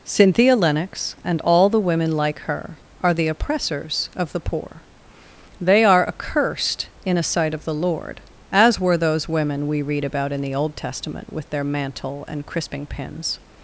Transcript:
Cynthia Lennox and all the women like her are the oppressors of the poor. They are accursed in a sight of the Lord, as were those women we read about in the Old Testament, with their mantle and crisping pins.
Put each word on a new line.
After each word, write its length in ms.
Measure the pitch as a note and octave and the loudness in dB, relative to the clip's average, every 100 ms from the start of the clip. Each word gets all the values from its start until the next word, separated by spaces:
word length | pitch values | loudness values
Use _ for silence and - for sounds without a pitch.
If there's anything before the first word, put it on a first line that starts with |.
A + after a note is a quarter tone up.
Cynthia 520 | - - G3 F3+ B3+ | -4 4 6 6 4
Lennox 600 | B3 E3+ D3 F#3 - - - | 6 4 2 -2 -8 -10 -8
and 180 | F3+ E3+ | -4 0
all 280 | - E3+ G3+ | 4 6 6
the 100 | A3 | 4
women 320 | F#3 E3 D#3+ | 2 0 0
like 280 | D#3 D3+ D3 | 0 0 -2
her 360 | - D3+ - D#3+ - - | -6 -6 -6 -16 -20 -2
are 120 | F3 | 0
the 140 | E3 D#3+ | 2 0
oppressors 840 | D#3 - D4+ - C#3+ D3+ - - | 0 -2 -2 -2 -6 -4 -6 -6
of 160 | - E3+ | -6 -4
the 60 | E3+ | -4
poor. 440 | - D#3 - E3 - - - - - - - - | -4 -6 -6 -16 -20 -20 -20 -20 -20 -20 -20 -4
They 220 | F3 G#3 | 4 6
are 260 | A3 F#3 - | 8 6 4
accursed 800 | - - D4+ G3+ - - - - - | -4 -4 -2 -2 -2 -6 -6 -12 -8
in 120 | F#3+ F3+ | 0 0
a 60 | |
sight 320 | D#3 F3+ D#3+ | 0 0 -2
of 100 | D#3 | -2
the 100 | D#3+ | -6
Lord, 460 | D3+ F3 D#3+ - - - - - | -2 -2 -2 -6 -14 -18 -20 -2
as 280 | F#3+ A#3 G3+ | 4 4 4
were 180 | F3+ E3+ | 2 2
those 320 | E3 D#3 - | 2 0 -2
women 380 | D#3+ D3 C#3+ D3 | -2 0 -2 -2
we 140 | D3+ | -2
read 240 | C#3+ D3 | -2 -2
about 280 | C#3+ C#3 C#3 | -2 -4 -4
in 80 | C#3+ | -4
the 140 | C#3 | -4
Old 200 | C3+ D3+ | -2 -4
Testament, 560 | D3+ C3 - - - - | -4 -8 -8 -8 -10 -8
with 180 | D3+ - | -10 -6
their 140 | D3 | -4
mantle 600 | C#3+ C#3+ C3+ B2+ C3+ C#3+ - | -2 -4 -4 -6 -8 -8 -8
and 180 | D3 | -10
crisping 420 | C#3+ E3+ - C#3 D3 | -6 -8 -6 -10 -8
pins. 520 | - C#3+ D#3 E3 - - - | -8 -8 -8 -10 -10 -14 -20